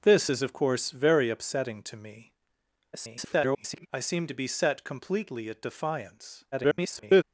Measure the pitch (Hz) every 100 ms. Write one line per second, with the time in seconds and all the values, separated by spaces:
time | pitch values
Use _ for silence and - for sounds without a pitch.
0 | 208 202 - 123 131 - 139 127 - 131
1 | 147 160 120 110 - 139 123 107 - 110
2 | 107 110 117 _ _ _ _ _ _ -
3 | 117 117 - 170 131 139 - - - 139
4 | - 175 160 127 131 - 160 139 - 135
5 | - 196 208 120 110 110 123 - 156 156
6 | 98 _ - - _ 135 139 160 180 -
7 | 107 190 -